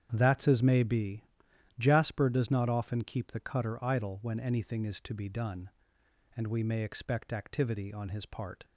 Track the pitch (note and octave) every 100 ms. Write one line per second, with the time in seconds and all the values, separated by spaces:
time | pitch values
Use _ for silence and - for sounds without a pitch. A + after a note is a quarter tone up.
0 | _ A2 B2+ C#3 - B2 C3 B2+ A2+ A#2
1 | G2+ G2+ _ _ _ _ _ - B2 D3+
2 | D#3 - C3+ B2+ A#2+ C3 A#2+ A#2+ - A#2+
3 | - B2+ - A#2 - C3 A2+ A2+ B2 C3
4 | G2+ F#2+ A#2 A2+ B2 A#2+ - A2+ G#2+ G2+
5 | - G#2 G2+ G#2+ A2+ F2+ F#2+ _ _ _
6 | _ _ _ - A2 A2+ A2 A2+ G#2+ -
7 | - A#2 - G#2+ - - B2+ G#2 G2 G#2
8 | G2+ G#2 - - F#2+ - -